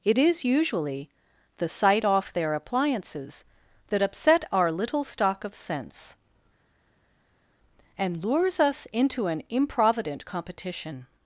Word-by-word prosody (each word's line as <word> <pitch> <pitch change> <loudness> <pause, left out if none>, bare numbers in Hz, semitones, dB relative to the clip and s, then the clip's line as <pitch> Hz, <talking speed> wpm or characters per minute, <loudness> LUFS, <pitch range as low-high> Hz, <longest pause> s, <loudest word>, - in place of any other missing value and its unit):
It 215 +3 +3
is 330 +4 +4
usually 175 - 0 0.5
the 170 -1 -2
sight 200 +5 +4
off 195 -2 +2
their 160 -3 -1
appliances 195 - -3 0.5
that 205 -2 0
upset 315 +11 +4
our 180 -3 +3
little 235 - -2
stock 195 -6 -1
of 205 -1 -8
sense, - - -8 1.8
and 180 -3 -3
lures 335 - +1
us 295 -1 +2
into 245 -3 +1
an 160 -2 -3
improvident 230 - +1
competition. 175 -6 -9
205 Hz, 115 wpm, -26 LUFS, 175-265 Hz, 1.8 s, is